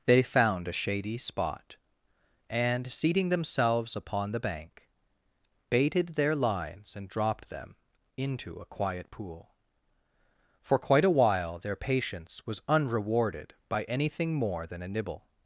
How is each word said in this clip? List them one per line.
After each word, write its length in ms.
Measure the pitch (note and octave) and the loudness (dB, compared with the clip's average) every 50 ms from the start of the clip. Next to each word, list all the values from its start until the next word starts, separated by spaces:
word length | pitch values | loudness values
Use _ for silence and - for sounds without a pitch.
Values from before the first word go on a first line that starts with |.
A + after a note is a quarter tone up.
| _ | _
They 180 | - B2 B2+ B2 | 8 6 6 6
found 440 | - - C3 A#2 A2 F#2+ F2+ F2 | 4 4 4 4 4 2 0 -4
a 60 | F2 F2 | -4 -4
shady 440 | - - - G2+ G2+ G2 G#2 A2+ | -2 -2 -2 -2 -2 -2 -4 -4
spot, 580 | A#2+ - - - - F2+ D#2 - - _ _ - _ _ _ _ _ _ _ _ _ _ _ _ _ _ _ | -4 -4 -4 -2 -2 -2 -2 -2 -8 _ _ -20 _ _ _ _ _ _ _ _ _ _ _ _ _ _ _
and 420 | A2+ A#2 A#2+ B2 B2 B2 B2 B2 | -2 0 0 2 0 0 -2 -4
seating 380 | - - - E3 E3+ F#3+ F#3 F3 | -2 0 2 2 2 2 2 2
themselves 680 | F3+ E3+ D#3+ - - - B2 A#2 A#2 A#2 A2+ A2+ - | 0 0 0 -2 0 2 2 4 2 2 0 -2 -6
upon 360 | G#2 - - - G2+ G2+ G2+ | -6 -6 -4 -2 -2 -2 -2
the 80 | G#2+ A#2 | -4 -2
bank, 500 | - G#2 E2 D#2 E2 - _ - _ _ _ _ _ _ _ _ _ _ _ _ _ _ _ _ _ _ | -2 -4 -4 -6 -10 -14 _ -20 _ _ _ _ _ _ _ _ _ _ _ _ _ _ _ _ _ _
baited 400 | B2 B2 C#3 D3+ - F#3 F3 F3 | 2 4 4 4 2 0 0 0
their 260 | D#3 - C#3+ D3 D#3 | 0 0 0 2 2
lines, 600 | D3 C3 A2+ G2+ F2+ D#2+ D2+ E2 G2+ G#2 - - | 2 2 2 0 0 -4 -6 -10 -14 -16 -14 -12
and 120 | G#2 G2 | -12 -12
dropped 420 | F#2+ - A2+ G#2+ A2 G#2+ - - _ | -6 -2 0 0 0 0 -2 -8 _
them 260 | - C#2 - - - _ _ _ _ _ _ _ _ | -12 -12 -10 -12 -18 _ _ _ _ _ _ _ _
into 380 | - C3+ C#3 C3+ B2 - F2 - | -6 -4 -4 -4 -6 -6 -10 -10
a 100 | F2+ F#2 | -12 -12
quiet 460 | _ - - G2+ F#2+ F#2 F2+ F2 _ | _ -6 -4 -2 -2 -2 -6 -10 _
pool. 400 | - - G#2+ F2+ E2 E2 E2+ _ _ _ _ _ _ _ _ _ _ _ _ _ _ _ _ _ _ _ _ _ _ _ | -12 -12 -10 -10 -10 -14 -16 _ _ _ _ _ _ _ _ _ _ _ _ _ _ _ _ _ _ _ _ _ _ _
For 160 | _ - C#3 | _ 2 2
quite 280 | B2+ - - C#3 D3 E3 | 2 4 4 4 6 6
a 40 | F#3+ | 6
while 500 | E3+ C#3 B2 A2 G2 F#2 F2 E2 E2+ E2+ | 6 6 6 6 4 2 -2 -4 -6 -8
their 160 | - G#2 G2 | -6 -6 -6
patience 680 | - - C3+ C3 C3 - - - F2 E2+ - - - - | -4 -2 -2 0 0 0 -4 -8 -10 -8 -8 -8 -6 -6
was 160 | - G#2+ - _ | -6 -8 -6 _
unrewarded 840 | - D3+ D#3 D3 B2 A#2 A2 G2+ G#2 A2 A#2 A#2 G#2 E2+ D2+ - - - _ _ _ | 0 2 2 2 2 0 -2 0 0 2 2 2 0 -2 -6 -12 -14 -20 _ _ _
by 140 | A2 G#2+ - | -4 -4 -2
anything 500 | - A#2+ C3 D3 D3+ - - E3 E3 D#3+ | -2 -2 -2 -2 -2 -2 -2 -2 -2 0
more 340 | D3 A#2+ G2+ F2+ E2 E2 | 0 0 -2 -2 -4 -6
than 140 | E2+ F2+ F2 | -8 -8 -8
a 60 | F2 | -8
nibble. 380 | F#2 G2 A2 G#2 F#2 D2+ - _ _ _ _ _ | -4 -4 -4 -4 -4 -8 -8 _ _ _ _ _